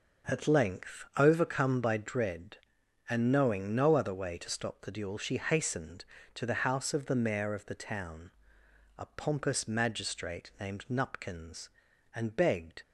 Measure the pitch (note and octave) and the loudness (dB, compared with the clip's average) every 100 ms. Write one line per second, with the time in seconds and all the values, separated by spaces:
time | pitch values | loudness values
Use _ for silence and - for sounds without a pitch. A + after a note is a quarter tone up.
0 | _ _ - C3 - D3+ G#2 F2+ - - | _ _ -6 -2 4 4 4 -2 -12 -16
1 | - - C#3+ E3 E3 - C3 B2+ A#2 A2 | -8 6 6 8 2 2 2 4 2 0
2 | G#2 B2+ A2 E2+ F#2 - _ _ _ _ | 0 0 0 -2 -12 -18 _ _ _ _
3 | - A#2 A#2+ C#3 C3 G2 G2 A2+ D3 D3+ | -4 2 4 6 4 2 0 2 6 6
4 | G#2 F#2+ F#2 E2+ - - G#2+ - - G2+ | 2 -4 -4 -6 -8 -6 -6 -8 -10 -8
5 | G2+ G#2+ - B2+ - D#3+ - F#2 D#2+ F2 | -6 -6 -4 -4 0 0 0 -6 -10 -14
6 | - - - - A#2+ A2 C3+ C3+ - D#3 | -18 -20 -18 -6 -2 0 0 0 0 -2
7 | C3 B2+ A#2 G#2 G#2 G#2 - G2+ - G#2+ | 0 0 2 0 0 -4 -8 -12 -6 -6
8 | F2 D#2+ F2 _ _ - _ - - - | -6 -12 -16 _ _ -20 _ -20 -20 -16
9 | G2 - - D3 C#3+ B2+ - A2 A#2 G#2 | -14 -6 -2 0 0 -2 -2 0 0 0
10 | G2 - E2+ F2 - - G2 G2+ - B2 | -8 -6 -8 -8 -12 -10 -8 -8 -4 -2
11 | B2+ - - E2+ D#2+ D#2 - _ _ _ | -2 -6 -10 -10 -12 -16 -18 _ _ _
12 | _ A#2 A2+ G#2 F3 F#2+ E2 - - | _ -6 -4 2 2 2 -6 -18 -18